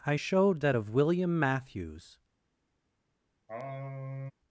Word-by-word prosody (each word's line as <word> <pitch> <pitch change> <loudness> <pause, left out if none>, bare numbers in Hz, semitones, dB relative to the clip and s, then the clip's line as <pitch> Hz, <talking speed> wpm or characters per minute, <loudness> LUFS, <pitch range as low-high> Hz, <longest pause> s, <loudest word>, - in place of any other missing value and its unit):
I 145 0 0
showed 190 +2 +2
that 140 -4 +2
of 110 -2 -3
William 170 +5 +2
Matthews. 130 - -4
145 Hz, 80 wpm, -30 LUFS, 120-170 Hz, -, showed